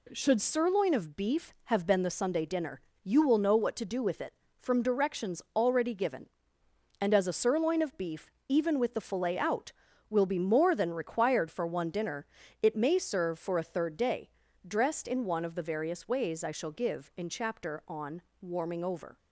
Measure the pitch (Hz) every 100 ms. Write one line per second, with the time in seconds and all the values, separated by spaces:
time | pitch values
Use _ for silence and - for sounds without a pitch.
0 | - - - 240 - 311 339 392 392 269
1 | 156 147 202 311 - - - 220 170 190
2 | 180 - 190 170 156 180 160 131 _ _
3 | 185 262 302 220 196 220 202 - 202 240
4 | 220 - 135 _ _ _ - 247 233 247
5 | 294 - 208 170 - 214 247 254 240 190
6 | 180 123 120 _ _ _ _ _ _ _
7 | 202 202 180 - 240 302 320 330 302 -
8 | 180 156 - _ - 277 302 294 240 220
9 | - 185 175 175 320 - - _ _ _
10 | _ 214 190 185 190 240 359 262 170 165
11 | 160 - 240 240 165 - 170 175 165 202
12 | 214 147 - _ - _ 214 220 247 359
13 | - 190 165 160 - 175 165 180 170 156
14 | 247 110 71 _ _ _ 175 208 269 311
15 | - 262 208 165 170 165 160 156 160 175
16 | - 254 196 160 160 151 156 151 240 143
17 | 139 - 175 - 226 220 170 151 - 156
18 | 147 170 _ _ 180 175 165 170 175 175
19 | - - _